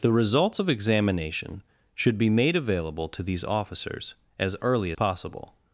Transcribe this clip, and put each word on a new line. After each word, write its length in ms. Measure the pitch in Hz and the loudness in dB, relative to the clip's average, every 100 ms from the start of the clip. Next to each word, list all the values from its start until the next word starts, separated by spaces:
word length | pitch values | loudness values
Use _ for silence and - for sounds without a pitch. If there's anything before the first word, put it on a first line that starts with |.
The 100 | 117 | 4
results 480 | 113 107 127 196 - | 4 4 4 2 0
of 120 | 190 | -2
examination 920 | 113 104 107 101 90 78 - - 95 _ _ _ | 0 2 4 4 0 -4 -8 -10 -14 _ _ _
should 240 | - 123 107 | 0 2 4
be 120 | 110 | 4
made 260 | 110 139 175 | 4 4 2
available 540 | 123 92 80 78 80 | 0 -2 -2 -6 -6
to 120 | - | -6
these 220 | 92 90 | -4 -4
officers 720 | - 107 101 - - - - - _ - | -2 -4 -4 -8 -8 -10 -12 -18 _ -4
as 180 | 98 98 | -4 -2
early 300 | 123 127 92 | 0 0 -2
possible. 640 | 80 104 87 90 - - _ _ | 0 -2 -2 -10 -12 -16 _ _